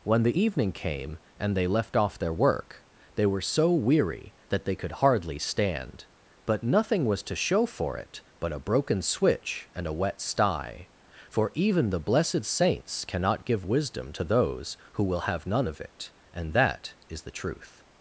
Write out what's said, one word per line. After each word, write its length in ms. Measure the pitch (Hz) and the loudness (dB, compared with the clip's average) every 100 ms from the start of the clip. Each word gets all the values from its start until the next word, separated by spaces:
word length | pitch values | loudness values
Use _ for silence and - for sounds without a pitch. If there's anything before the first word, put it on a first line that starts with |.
When 200 | 101 117 | 4 4
the 160 | 117 156 | 4 4
evening 340 | 220 180 101 | 2 2 -2
came, 480 | - 87 71 67 82 - - | -2 -4 -4 -6 -10 -16 -4
and 160 | 104 95 | 0 2
they 100 | 90 | 2
left 300 | 104 117 120 | 2 2 2
off 200 | 104 - | 2 0
their 160 | 85 | -4
work, 540 | 82 135 90 - - _ - - | 2 2 2 -6 -20 _ -20 -8
they 100 | - | 0
were 160 | 104 98 | 2 2
so 320 | - - 165 | -2 2 4
weary 640 | 175 110 156 95 58 85 - _ | 4 4 4 2 -2 -12 -20 _
that 160 | 98 | -2
they 100 | - | 0
could 180 | 95 87 | -4 -4
hardly 460 | 80 139 117 82 71 | 2 4 4 -2 -6
stand; 680 | - - 101 76 64 - - _ _ _ | -4 0 0 -2 -8 -14 -20 _ _ _
but 180 | - 107 | -2 -2
nothing 420 | 117 185 226 202 | 2 2 2 0
was 180 | 127 101 | 2 0
to 120 | - | -4
show 300 | 92 - 196 | -6 0 0
for 320 | 233 - 73 60 | 0 -2 -4 -4
it 260 | - - - _ | -10 -18 -20 _
but 140 | 85 | -6
a 60 | 73 | -4
broken 420 | - 123 143 101 | 0 0 2 -2
switch 680 | - - 190 - - - - | -2 2 2 2 -4 -10 -10
and 120 | - 82 | -8 -4
a 60 | |
wet 280 | 78 95 - | -2 -2 -2
sty, 680 | - - 104 78 62 53 - _ - - - | -6 2 2 2 -6 -12 -18 _ -20 -20 -6
for 200 | - 107 | -2 0
even 340 | - 208 180 113 | 0 2 2 2
the 100 | 90 | 0
blessed 460 | 78 127 165 - | 2 2 2 -2
saints 600 | 107 - 180 - - - | -2 0 2 0 -6 -10
cannot 400 | - 90 92 107 | -6 0 0 0
give 200 | - 110 | -2 -2
wisdom 480 | 92 131 147 - 65 | 0 -2 -2 -8 -10
to 100 | 80 | -6
those 540 | 82 117 85 65 - - - | 0 2 2 -2 -8 -14 -10
who 100 | - | -2
will 180 | 98 87 | 0 0
have 260 | - 87 92 | -2 -4 -2
none 200 | 113 107 | -2 -2
of 140 | 73 | -6
it, 320 | - - - _ - | -14 -14 -18 _ -14
and 200 | 87 80 | -8 0
that 420 | 92 123 - - - - | 2 2 0 -12 -18 -12
is 140 | 92 | -12
the 80 | - | -10
truth. 520 | - 92 - - - - _ | -8 -8 -8 -14 -20 -20 _